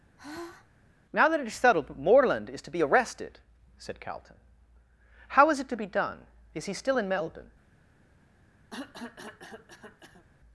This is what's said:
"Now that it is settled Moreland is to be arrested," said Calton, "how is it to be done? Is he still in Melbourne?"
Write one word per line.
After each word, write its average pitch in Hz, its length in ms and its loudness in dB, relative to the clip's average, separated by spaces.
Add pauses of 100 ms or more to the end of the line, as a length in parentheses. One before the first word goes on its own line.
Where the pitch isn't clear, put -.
(1120)
"Now 240 180 4
that 320 120 0
it 240 60 -10
is 214 80 -12
settled 156 440 2
Moreland 156 540 4
is 131 120 -14
to 143 100 -16
be 170 100 -2
arrested," 160 560 2 (400)
said - 220 -14
Calton, - 380 -14 (880)
"how 302 240 6
is 277 80 -2
it 262 80 -8
to 254 80 -6
be 220 120 -6
done? 165 420 -6 (280)
Is 156 120 -10
he 196 60 -8
still 262 240 -2
in 208 120 -2
Melbourne?" 180 420 -6 (3000)